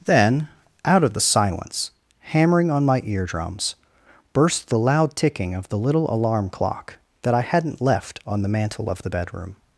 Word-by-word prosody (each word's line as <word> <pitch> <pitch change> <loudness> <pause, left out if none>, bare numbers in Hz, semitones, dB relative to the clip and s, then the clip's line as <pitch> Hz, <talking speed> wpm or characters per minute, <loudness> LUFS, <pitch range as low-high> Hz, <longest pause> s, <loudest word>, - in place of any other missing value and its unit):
Then, 130 +9 +4 0.4
out - - +5
of - - +2
the - - -5
silence, 100 -5 +2 0.3
hammering 170 +1 +3
on 140 -1 +2
my 130 -2 +3
eardrums, 90 -5 -4 0.6
burst 155 +5 +2
the 115 - +2
loud 140 +6 +2
ticking 100 - -1
of 95 +1 -8
the 105 - -3
little 150 +8 +1
alarm 110 -3 0
clock - - -5 0.3
that 120 - +1
I 120 - +3
hadn't 155 +2 -1
left 130 +1 0
on 105 0 -3
the 100 - -2
mantel 110 +1 -3
of 95 0 -6
the - - -5
bedroom. 90 +2 -7
115 Hz, 170 wpm, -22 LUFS, 100-145 Hz, 0.6 s, out